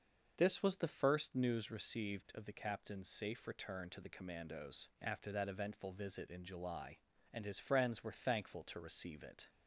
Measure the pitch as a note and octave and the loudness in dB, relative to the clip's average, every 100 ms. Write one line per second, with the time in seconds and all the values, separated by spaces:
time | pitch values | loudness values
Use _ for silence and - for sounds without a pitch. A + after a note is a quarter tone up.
0 | _ _ _ - F#3 - G3 - D#3 - | _ _ _ 6 6 8 2 4 -2 6
1 | C#3 D3+ - C3 B2 A#2 G#2 A2 - A#2 | 6 6 4 4 4 4 0 -2 -2 0
2 | G#2 G2+ - - G#2+ - G#2+ G2+ - G2 | 0 -2 -6 -8 -8 -4 -2 -2 -2 -4
3 | F#2 - G#2 A2+ - - - F#2+ F2+ - | -2 0 0 -2 -4 -6 -4 -4 -4 -6
4 | F2 - F2+ E2+ D#2+ D#2+ C#2+ - - _ | -10 -8 -6 -4 -4 -4 -4 -4 -6 _
5 | A2+ G#2 G#2 G2+ G2 F#2+ G#2 G#2 G2 F#2 | -4 -2 -2 0 0 0 -2 -2 -6 -4
6 | G2+ F#2 - F2+ F2+ F2+ F2+ E2 - - | -2 -2 -4 -6 -6 -4 -2 -2 -6 -12
7 | _ _ _ B2 G#2 G2 - C3+ B2 A2+ | _ _ _ -4 -2 -4 4 4 6 2
8 | A2+ - - A2 - F2+ - - E2 - | -6 -2 2 2 0 -8 -6 -8 -4 -4
9 | F2+ D2+ C#2 - - _ | -4 -6 -10 -12 -14 _